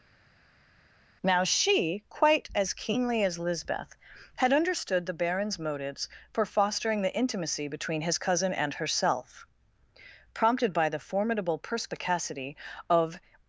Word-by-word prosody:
Now, 185 -1 +4
she, 205 - +3
quite 305 0 +4
as 200 -2 +2
keenly 235 -1 0
as 180 -3 0
Lisbeth, 170 -1 -4 0.4
had 255 +1 +3
understood 290 - +1
the 185 -2 -6
Baron's 185 +2 -1
motives 140 -3 -4 0.2
for 220 -2 +1
fostering 205 +2 +1
the 185 - 0
intimacy 175 - -1
between 155 +2 -4
his 170 +1 +1
cousin 185 0 +1
and 145 -1 -1
herself. 155 -2 -1 0.9
Prompted 235 -1 +3
by 165 -2 +3
the 155 -1 -4
formidable 200 -4 -1
perspicacity 160 - -4 0.3
of 165 +1 +3
185 Hz, 120 wpm, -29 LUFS, 165-220 Hz, 0.9 s, Now